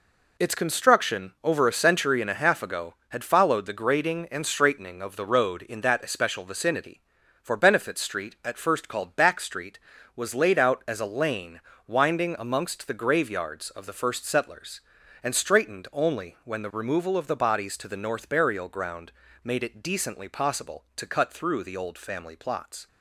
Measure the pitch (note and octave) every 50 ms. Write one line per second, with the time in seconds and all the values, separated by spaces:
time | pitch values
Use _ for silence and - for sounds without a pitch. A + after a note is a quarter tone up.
0 | _ _ _ _ _ _ _ _ F3 E3+ - - F3+ E3 - - - C4 B3 G3+
1 | - - A2+ G2 F#2+ F#2+ _ _ - D3+ E3 D3 C3 A#2 A2 - - E3 F3+ F3
2 | - C#3 C3+ B2 A2 G2+ G2 G2 C#3+ E3+ D#3+ - - F#2 F#2 F2 E2+ E2+ - _
3 | _ _ - B2 - - E3+ F3+ G3 E3 B2 G#2 F#2+ G2+ G2+ G#2 A2 A#2+ C#3 D3+
4 | D3 E3 E3 E3+ E3+ - B2+ D3 D#3 - - - C#3+ C#3+ C#3+ - F#2+ F2+ F2+ F2+
5 | F#2+ G2 F#2+ - G2+ F#2+ A#2+ B2+ A2+ F#2+ F2+ F2 - - A#2+ A2 G#2 B2+ B2 A#2
6 | - - - - B2 A2 - G#2+ F#2 F#2 F#2+ - - E3+ D#3+ G2+ - - - _
7 | _ _ _ _ _ _ _ _ _ - A#2 G#2 C#3+ F#3+ G#3 E3+ - - F#2 -
8 | - - - G2+ G2 A#2 - _ - A#2+ A#2+ - - E3 D#3+ C#3+ - _ - A2
9 | F#2 F2 _ - D#3 F3+ F#3 - - - - F#2+ F2 G2 - - _ - - -
10 | - _ _ - A#2+ A2 A#2 B2 D#3 F3+ F#3+ D#3+ B2+ B2+ C3+ - _ - A2+ G2+
11 | A2 G2+ G#2 C3 D#3 D#3 B2 G2 F2 E2+ E2 D#2+ _ - - _ _ - G#2+ B2+
12 | C#3 D#3 E3+ E3 F3 E3+ E3 - A#2 A#2+ B2+ C3+ E3+ - - - - - B2 G#2
13 | A2+ A#2+ D3 E3+ D3+ A2+ G2+ F#2 E2+ D#2 D#2 - - - - G#2+ G2 F#2+ G2+ -
14 | - B2 A#2+ - - - - D3 C3+ - F2 - - - - - _ _ _ _
15 | _ - - - - A#2+ A2+ - - - F#3+ A3 A3 - G#2 F#2+ F3+ - - C#3+
16 | D3+ E3 D3 G#2+ F#2 E2+ - _ _ A#2+ A2 A2 G#2 G#2 G2+ A2 A2 A#2+ D3 F3
17 | E3+ F#3 F#3+ F3+ D3+ C#3 D#3 B2 B2+ A2+ G#2+ G#2+ G2 G2 - - - G2+ G2+ G2
18 | G2+ A2 A2+ A#2 - _ C#3 D#3 E3 C3 G#2 F#2 F2+ F2+ - F#2+ F#2 F2 E2+ E2+
19 | E2+ - _ _ _ - - - _ A#2 B2 B2 A#2+ A#2 _ G#2+ - E3 F#3+ F#3+
20 | - B2+ F#2+ - G2 F#2+ - - C#3 C#3+ C3+ - - - D2+ D2+ _ _ _ -
21 | - - - D#3 C3+ - - - D#3+ F3 E3 A2+ F2+ F#2 F#2 F#2+ F#2 F2+ E2+ -
22 | - - G2 F2+ E2+ E2 E2 _ - B2+ A#2+ F2 D#2+ _ - - - _ _ _